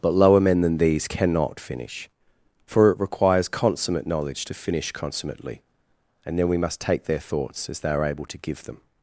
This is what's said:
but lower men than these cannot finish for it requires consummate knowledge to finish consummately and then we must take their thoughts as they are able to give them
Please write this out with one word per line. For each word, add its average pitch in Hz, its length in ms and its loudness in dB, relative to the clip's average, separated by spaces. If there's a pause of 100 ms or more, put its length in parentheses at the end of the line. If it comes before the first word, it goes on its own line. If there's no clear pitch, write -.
but 85 120 2
lower 95 260 8
men 92 220 4
than 82 160 2
these 78 300 2
cannot 82 540 -2
finish - 500 -12 (560)
for 107 260 6
it 87 100 -4
requires 92 480 2
consummate 90 580 -2
knowledge 76 380 -4
to - 100 -10
finish - 380 -4
consummately 71 680 -10 (640)
and 82 140 -4
then 87 100 2
we 87 80 2
must 87 240 -4
take - 240 -2
their 78 140 -2
thoughts - 500 -8
as - 120 -12
they 80 80 -6
are 76 160 -2
able 73 220 -6
to - 100 -16
give - 280 -10
them - 160 -16 (220)